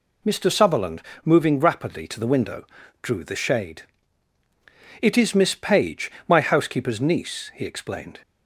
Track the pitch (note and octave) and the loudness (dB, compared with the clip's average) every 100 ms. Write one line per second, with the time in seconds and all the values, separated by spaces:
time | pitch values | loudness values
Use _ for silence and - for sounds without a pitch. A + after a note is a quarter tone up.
0 | _ _ G#3+ G3 F#3+ - G#3 C#3+ F2+ D#2+ | _ _ -4 0 -2 4 4 4 -4 -8
1 | - - - E3 D#3 C#3 D#3+ - - D#2+ | -16 -8 4 4 4 2 2 0 -10 -10
2 | D#2+ - A#2 C#3 A2+ - - - - _ | -12 -6 0 0 0 -6 -16 -20 -20 _
3 | - G2+ D#2 G2 - B2 F2+ D#2 - _ | -6 -6 -6 -6 -2 -2 -2 -14 -20 _
4 | _ _ _ _ _ _ _ _ - - | _ _ _ _ _ _ _ _ -20 -2
5 | A3+ - G#3+ G3 F#3 - - G3 F2+ - | 2 2 2 2 2 -2 2 2 2 -6
6 | - - - E3+ C3 D#3 - C#3 B2 G#2+ | -12 -12 2 2 4 0 0 -4 -4 -2
7 | C#3+ D3+ - - - - F2+ - - F2 | 0 -2 -4 -12 -14 -10 -10 -10 -10 -10
8 | E2 - _ _ | -12 -20 _ _